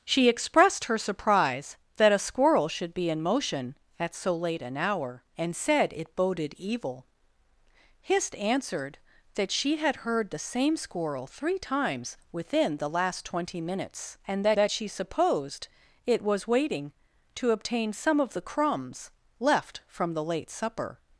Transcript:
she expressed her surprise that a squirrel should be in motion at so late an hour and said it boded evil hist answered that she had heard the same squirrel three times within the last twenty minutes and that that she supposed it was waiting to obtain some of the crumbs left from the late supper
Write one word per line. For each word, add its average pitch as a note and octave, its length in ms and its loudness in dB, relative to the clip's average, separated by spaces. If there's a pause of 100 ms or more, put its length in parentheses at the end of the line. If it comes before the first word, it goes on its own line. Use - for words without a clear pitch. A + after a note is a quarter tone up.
she B3 260 6
expressed - 560 4
her A3+ 120 0
surprise F3 800 0 (200)
that G#3+ 140 8
a G3+ 80 4
squirrel B3+ 480 4
should E3+ 260 -6
be F3+ 160 -2
in D#3 120 -2
motion D#3+ 540 -2 (240)
at E3+ 160 -4
so F3+ 200 -2
late E3 260 -4
an B2+ 160 -8
hour D3+ 460 -4 (140)
and E3+ 180 -4
said C#4+ 380 2
it - 220 -10
boded F3 420 0
evil E3 480 -8 (960)
hist - 360 -2
answered G3+ 640 -2 (380)
that G3 160 -2
she D4 260 0
had D4+ 200 0
heard A3+ 340 -2
the D3+ 80 -8
same D4 360 0
squirrel D3 520 -6
three F4+ 320 -4
times E3+ 580 -4 (140)
within E3+ 460 0
the D3 120 -4
last F3 360 -2
twenty F3 360 -6
minutes E3 560 -8 (100)
and G3 160 -2
that G#3 160 4
that G3+ 160 4
she G#3 200 -4
supposed F#3+ 800 -2 (380)
it A3+ 160 2
was G3+ 240 0
waiting A3+ 460 0 (440)
to B3 140 2
obtain A3 420 0
some D#4 260 2
of C4+ 140 2
the F3 100 -6
crumbs F3 680 -2 (280)
left B3+ 480 2
from E3+ 280 -2
the D#3 100 -2
late E3 260 -4
supper D3+ 500 -6 (180)